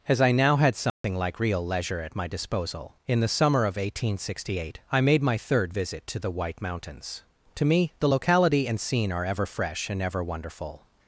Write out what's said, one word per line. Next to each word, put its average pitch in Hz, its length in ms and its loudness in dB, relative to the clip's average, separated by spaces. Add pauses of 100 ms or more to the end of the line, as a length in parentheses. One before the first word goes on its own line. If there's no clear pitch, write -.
As 131 120 2
I 127 120 6
now 135 240 4
had 139 200 4
something - 400 -4
like 90 260 -2
real 98 260 0
leisure 90 340 -2
at 80 160 -10
my 92 100 -2
disposal, 85 720 -6 (100)
in 120 140 2
the 113 80 2
summer 143 380 2
of 95 120 -2
eighteen 101 400 -2
sixty - 300 -8
eight 85 320 -6 (140)
I 131 80 4
made 139 200 4
my 127 140 2
third 101 380 0
visit 92 380 -4
to 107 100 -6
the 95 100 -4
White 87 320 -4
Mountains. 87 640 -10 (320)
To 151 100 0
me, 165 340 2
the 147 100 2
locality 147 600 4
and 110 140 0
scene 107 320 0
are 87 120 -2
ever 95 220 0
fresh 87 440 -4
and 95 120 -2
ever 92 220 -2
wonderful. 80 600 -8 (240)